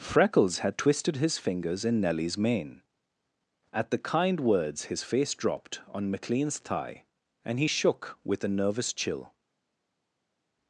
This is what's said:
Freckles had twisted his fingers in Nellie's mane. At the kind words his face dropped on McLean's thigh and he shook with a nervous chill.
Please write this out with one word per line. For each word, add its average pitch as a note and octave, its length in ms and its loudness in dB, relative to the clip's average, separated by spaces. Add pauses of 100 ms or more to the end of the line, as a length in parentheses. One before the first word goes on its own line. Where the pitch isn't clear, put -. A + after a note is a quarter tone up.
Freckles D3 580 4
had G2+ 200 -2
twisted D3 380 2
his D#3 200 0
fingers F2+ 480 -2
in A2+ 160 2
Nellie's E2+ 340 0
mane. G2+ 460 -2 (880)
At - 200 -2
the B2 80 0
kind F3+ 400 0
words F2+ 460 2
his - 180 -6
face C3+ 320 0
dropped - 460 -4 (120)
on G2+ 160 -4
McLean's B2 480 -2
thigh C#2 460 -6 (420)
and A#2+ 140 -2
he D3+ 80 2
shook - 580 0
with G2 180 0
a G#2 60 -2
nervous G2+ 460 0
chill. C#2 400 -6 (1400)